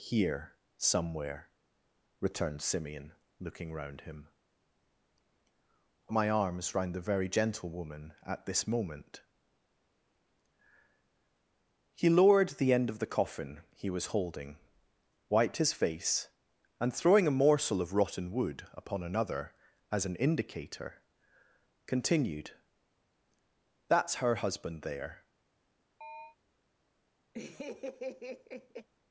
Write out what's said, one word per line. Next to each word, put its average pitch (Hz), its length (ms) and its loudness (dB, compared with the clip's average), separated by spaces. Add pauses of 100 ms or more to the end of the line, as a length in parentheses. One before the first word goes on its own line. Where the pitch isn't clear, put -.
'Here 82 560 0 (200)
somewhere,' 78 720 -2 (680)
returned 76 440 -2
Simeon, 76 500 -4 (260)
looking 85 320 -8
round 71 300 -8
him. 76 280 -14 (1800)
'My 107 180 2
arms 95 460 0
round 92 180 0
the 90 80 -4
very 95 280 0
gentlewoman 85 960 -4
at - 220 -8
this - 200 -2
moment.' 95 560 -4 (2750)
He 170 160 4
lowered 190 380 8
the 127 240 2
end 123 180 4
of 110 80 -8
the 110 140 -2
coffin 78 500 -2 (100)
he - 180 -4
was 92 160 -2
holding, 78 520 -4 (680)
wiped 107 300 4
his 156 140 2
face, - 540 -2 (540)
and 123 120 0
throwing 185 360 6
a 135 80 2
morsel 143 440 4
of 87 120 -2
rotten 95 400 2
wood 95 400 -2
upon 95 320 -6
another 85 500 -2 (380)
as 104 120 0
an 90 120 -4
indicator, - 880 -4 (840)
continued: 123 640 0 (1400)
'That's - 300 2
her 120 260 2
husband 85 400 -4
there. 73 440 -8 (3750)